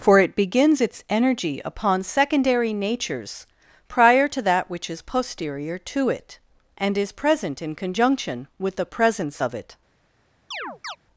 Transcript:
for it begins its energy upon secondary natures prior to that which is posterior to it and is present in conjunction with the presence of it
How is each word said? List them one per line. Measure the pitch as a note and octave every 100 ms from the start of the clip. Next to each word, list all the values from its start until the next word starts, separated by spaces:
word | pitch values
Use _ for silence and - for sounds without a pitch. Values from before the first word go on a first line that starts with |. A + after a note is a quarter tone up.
for | - G3
it | E3+
begins | - G3 B3 D4+ D4
its | A#3+ - -
energy | G#3+ B3+ B3 E3+ C3+
upon | - - G#3 F#3
secondary | F#3+ - C#4+ D4 C4 B3 A#3
natures | G#3 G3 A#3+ - C3 G2+ - - _ _ _ _
prior | - A#3 B3+ C#4+
to | -
that | G3 F3+ -
which | F3 -
is | E3
posterior | - B3+ B3+ - D3+ C#3 D3 F3+
to | - C#4 B3+
it | D3 _ - _ _ _ -
and | G3+ G3+
is | G3+
present | - D4 D#4 F3 C3+
in | D#3 D3+
conjunction | F#3 F#3 B3 C4+ - B2 C3+ _
with | F#3+ F#3
the | F3
presence | - A3+ G#3+ D3+ -
of | B2+ A2+
it | - - _ _ _ _ _ _ _ G5 F#4 F#3+ - - _